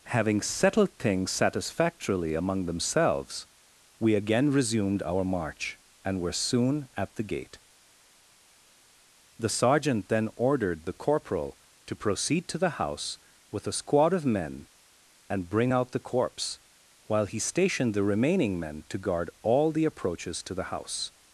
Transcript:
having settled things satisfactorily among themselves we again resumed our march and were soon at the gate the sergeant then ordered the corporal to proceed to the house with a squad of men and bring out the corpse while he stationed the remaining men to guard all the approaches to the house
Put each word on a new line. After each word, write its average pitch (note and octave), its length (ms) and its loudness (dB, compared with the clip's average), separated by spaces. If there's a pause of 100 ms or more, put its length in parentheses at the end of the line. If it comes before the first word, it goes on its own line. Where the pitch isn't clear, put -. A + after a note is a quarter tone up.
having G#2+ 360 2
settled - 560 2
things F#2 340 0
satisfactorily G2 1040 0
among F#2+ 300 -2
themselves E2+ 840 -2 (520)
we A2 160 4
again A2 360 2
resumed A2 520 2
our F2+ 200 0
march F2+ 560 -4 (240)
and F#2+ 160 -2
were E2+ 120 -2
soon C3 680 0
at G2 180 -6
the A2+ 80 -6
gate D#2+ 360 -8 (1800)
the A2+ 120 0
sergeant C3 600 2
then A2 260 2
ordered G#2+ 500 0
the F2+ 80 -4
corporal F#2 640 -2 (280)
to - 100 -8
proceed B2 540 0
to - 80 -6
the E3 140 2
house - 480 -4 (320)
with G#2 160 -6
a G2+ 40 -2
squad D3 420 4
of E3+ 120 -2
men E2 420 -2 (600)
and F#2+ 200 -4
bring A#2 240 2
out B2+ 200 0
the A#2+ 80 -2
corpse - 600 -4 (440)
while G#2+ 220 0
he A2 120 -8
stationed C3 560 0
the G2+ 100 2
remaining A2 540 2
men D2+ 300 -8
to G#2+ 100 -8
guard F2 320 -2 (120)
all D3 300 4
the D#3 140 0
approaches F2+ 580 -4
to G2 100 -8
the F2+ 160 -6
house - 420 -8 (220)